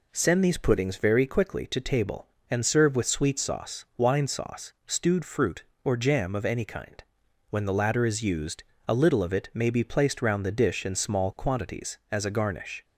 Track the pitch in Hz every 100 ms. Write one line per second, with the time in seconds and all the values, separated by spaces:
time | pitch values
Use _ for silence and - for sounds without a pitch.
0 | _ - - 180 185 - - 95 95 -
1 | 107 117 135 - 190 - - 127 - 131
2 | 98 - - _ _ 123 113 156 151 127
3 | - - 143 135 - - - - - -
4 | 120 143 139 - - - - _ - -
5 | 175 180 - - 110 - _ _ - 120
6 | 123 143 90 101 120 120 107 - - -
7 | _ _ _ _ _ 104 101 98 104 120
8 | 117 107 107 82 78 - _ _ - 117
9 | 165 127 87 95 - 110 117 120 113 -
10 | 143 - 117 101 95 107 104 - 98 92
11 | - 98 95 - 139 127 - - - -
12 | _ 107 101 107 107 90 - - _